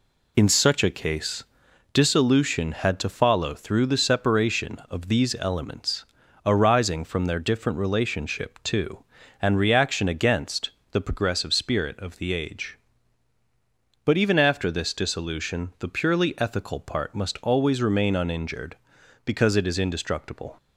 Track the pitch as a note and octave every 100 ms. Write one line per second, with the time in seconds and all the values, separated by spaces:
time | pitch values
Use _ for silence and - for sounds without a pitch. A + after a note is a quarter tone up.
0 | _ _ _ - G#2 - C#3 C#3+ F#2+ -
1 | E2 D#2 - - - _ _ _ _ -
2 | D3 E3 B2 C3+ C#3 - D#2+ - F#2+ F#2+
3 | G2 - A#2+ G#2 D2+ C#2+ - G#2 B2+ C3+
4 | - B2 B2 A2 A2+ - D#2 - - F2+
5 | F2 A2+ B2+ - F#2+ F2+ D2 - - -
6 | - _ _ _ G#2 G2+ G#2+ B2 G#2+ D#2+
7 | D#2+ F#2 F2+ E2+ E2+ A2+ - D#2+ G2 G#2
8 | A#2+ - - - - - - A2 E2 -
9 | _ _ - _ G2+ G2 G#2 A#2+ C#3 -
10 | F#2+ E2 A#2 G2+ C#2+ - - _ _ G2+
11 | - - F#2+ F2+ D#2+ - - A2+ D2 -
12 | F#2 - F2+ F2 D2+ - - - _ _
13 | _ _ _ _ _ _ _ _ _ _
14 | - D#3+ G3+ E3 C#3+ C#3 F#2 E2+ E2 -
15 | F#2 - E2+ D#2+ - F2 F2 _ F2+ -
16 | D#3+ E3+ F3 - A#2 G2 - D2 - D#2+
17 | - G#2 F#2+ - A#2+ C3 C#3 B2+ A#2 G2+
18 | G2+ F#2+ F2 E2 E2 - C#2+ - _ _
19 | _ _ - A2 A2+ G#2 F2+ F2 F#2 E2+
20 | - D#2 - - - - _